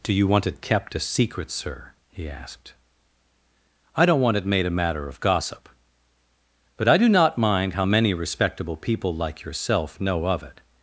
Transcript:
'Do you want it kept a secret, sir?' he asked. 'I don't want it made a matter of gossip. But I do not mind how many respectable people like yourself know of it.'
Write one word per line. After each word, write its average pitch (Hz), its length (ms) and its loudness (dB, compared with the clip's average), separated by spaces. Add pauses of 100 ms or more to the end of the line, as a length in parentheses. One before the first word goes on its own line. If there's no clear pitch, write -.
'Do 104 100 -2
you 98 140 4
want 101 200 2
it 82 140 -6
kept - 340 0
a - 40 -2
secret, - 520 -2
sir?' - 400 -10 (180)
he 82 180 -10
asked. - 460 -14 (1200)
'I 170 100 6
don't 156 160 4
want 113 160 2
it 92 80 -2
made 95 200 2
a 90 60 0
matter 82 360 -2
of 71 120 -14
gossip. - 480 -2 (1080)
But 110 100 0
I 135 80 6
do 226 140 4
not 175 280 2
mind 98 360 2
how 95 100 -2
many 104 320 2
respectable 82 600 -4
people 98 360 -4
like 80 300 -6
yourself 82 580 -4
know 90 260 0
of 82 180 -2
it.' - 160 -20 (220)